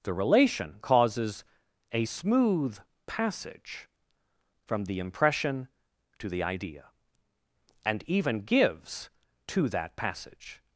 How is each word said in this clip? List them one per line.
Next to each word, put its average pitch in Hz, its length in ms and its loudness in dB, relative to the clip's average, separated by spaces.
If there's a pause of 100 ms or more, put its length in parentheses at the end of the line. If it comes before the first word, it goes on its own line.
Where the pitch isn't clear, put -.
The 98 100 -2
relation 104 680 2
causes 117 600 2 (480)
a 113 140 0
smooth 175 800 0 (280)
passage - 840 -6 (720)
from 104 220 -2
the 92 140 -2
impression 131 720 0 (500)
to 107 100 -8
the 90 140 -2
idea, 85 480 -6 (920)
and 107 240 0
even 151 340 0
gives 107 680 0 (380)
to 156 240 2
that 85 260 -4
passage. - 640 -8 (160)